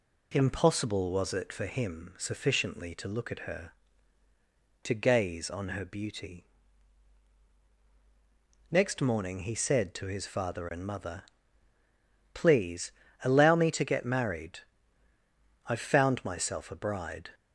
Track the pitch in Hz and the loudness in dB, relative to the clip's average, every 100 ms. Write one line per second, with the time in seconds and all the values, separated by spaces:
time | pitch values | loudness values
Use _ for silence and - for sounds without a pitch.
0 | _ _ _ 143 135 - 165 - 123 101 | _ _ _ 2 2 6 4 4 -2 0
1 | 90 95 95 98 - - 98 - 110 82 | 0 0 0 -4 -6 -8 -6 -4 -6 -6
2 | 87 - - 113 143 - 101 - 87 85 | -16 -10 -8 -2 0 0 -2 -8 -10 -8
3 | 101 110 - 101 - 82 85 _ _ _ | -6 -6 -6 -10 -8 -10 -12 _ _ _
4 | _ _ _ _ _ _ _ _ - 113 | _ _ _ _ _ _ _ _ -4 2
5 | 131 123 95 85 - 95 95 98 92 101 | 4 4 2 -4 -8 -6 -6 -6 -6 -6
6 | 104 - - 87 _ _ _ _ _ _ | -8 -8 -12 -14 _ _ _ _ _ _
7 | _ _ _ _ _ _ _ _ _ _ | _ _ _ _ _ _ _ _ _ _
8 | _ _ _ _ _ _ _ 170 196 - | _ _ _ _ _ _ _ 2 2 0
9 | 135 110 92 95 90 113 - 123 92 - | 2 2 -2 -6 -6 -4 2 2 2 -6
10 | 98 98 - 107 92 85 87 85 98 101 | -6 -6 -4 -4 -4 -4 -8 -6 -6 -6
11 | 87 87 - _ _ _ _ _ _ _ | -8 -12 -16 _ _ _ _ _ _ _
12 | _ _ _ - 170 131 87 85 - _ | _ _ _ 2 6 6 2 -8 -10 _
13 | - _ 127 135 151 165 165 - 147 139 | -20 _ 4 8 8 8 4 2 0 0
14 | 120 127 117 82 82 - - _ _ _ | 0 0 0 -4 -10 -16 -20 _ _ _
15 | _ _ _ _ _ _ - 117 - 147 | _ _ _ _ _ _ -6 -6 4 6
16 | 135 131 104 87 - 85 - 90 104 98 | 6 2 -4 -4 -4 -4 -8 -6 -4 -4
17 | 82 82 85 - _ | -6 -10 -14 -20 _